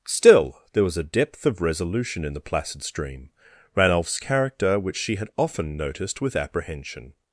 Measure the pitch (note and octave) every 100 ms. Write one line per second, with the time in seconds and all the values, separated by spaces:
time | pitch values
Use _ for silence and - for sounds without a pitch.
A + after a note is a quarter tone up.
0 | - - A#3 A2+ C2+ - _ G#2+ F#2+ E2+
1 | D#2 A2+ A#2+ - D3+ F#2 E2 D#2+ F2 A2
2 | B2 F2+ D2+ C#2+ - D#2+ - C#2+ - -
3 | C#2+ C2+ C2+ _ - - _ - F#2+ F2
4 | E2+ - - C3+ C3+ - F#2+ G2+ F#2 -
5 | - G2+ G#2+ - D#3+ - D#2 D2+ D2 C#2+
6 | F#2 - C3+ D#2+ C#2+ F2 E2 D2+ - -
7 | B1+ _ _